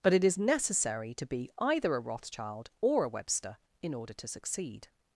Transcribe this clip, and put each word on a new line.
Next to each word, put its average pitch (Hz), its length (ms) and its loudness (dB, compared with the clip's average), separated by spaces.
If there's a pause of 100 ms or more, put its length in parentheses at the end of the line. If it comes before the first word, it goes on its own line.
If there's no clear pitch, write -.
But 185 100 8
it 185 100 6
is 185 140 6
necessary 123 760 0
to - 120 -6
be 123 240 -4 (100)
either 240 360 2
a 123 40 0
Rothschild 113 680 -8 (120)
or 262 220 4
a 127 60 0
Webster, - 480 -4 (240)
in 165 120 -4
order 113 200 -6
to - 140 -12
succeed. - 600 -8 (280)